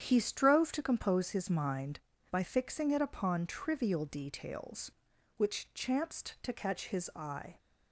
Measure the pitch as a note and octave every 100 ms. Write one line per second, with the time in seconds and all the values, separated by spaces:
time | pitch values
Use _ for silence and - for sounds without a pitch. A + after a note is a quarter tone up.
0 | - B3 - - C4+ D4 E4 - C#4 A#3+
1 | - F#3 F3+ F#3+ F3+ E3 C#3+ C3+ C#3 C#3+
2 | _ _ _ F3+ F#3 B3+ B3+ - D4 C#4+
3 | C#4+ - F#3 F3 F3 - - D#4 A3 E3
4 | D3 C#3+ C#3 - - - - - - _
5 | _ _ _ _ G#3 - - - - C4
6 | D#4+ - - - - A#3 G3 F#3 - F#3
7 | - - D3+ C#3 - - _ _ _